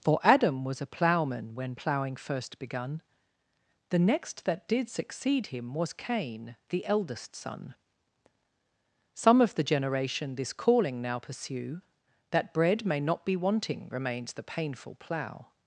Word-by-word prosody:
'For 155 0 +4
Adam 150 - +7
was 135 0 -5
a 140 - -4
ploughman 145 -11 +1
when 130 +1 -6
ploughing 135 0 -2
first 130 -2 -6
begun, 130 +4 -6 0.9
The 180 - +3
next 225 - +2
that 170 +4 -1
did 235 +2 +1
succeed 260 +1 -2
him 120 -1 -8
was 165 +2 -2
Cain, 120 - -5
the 180 +1 -2
eldest 205 -2 -2
son; - - -10 1.4
Some 230 +3 +8
of 230 -6 +4
the 155 - +2
generation 135 -1 0
this 130 -2 -4
calling 220 - +3
now 120 0 -3
pursue; 130 +3 -8 0.5
That 165 0 +1
bread 180 +7 +3
may 150 -7 +1
not 160 +4 -1
be 190 - +2
wanting, 200 +5 -1
remains 125 -2 -4
the - - -10
painful 145 -8 -6
plough. - - -7
150 Hz, 145 wpm, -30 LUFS, 130-185 Hz, 1.4 s, Some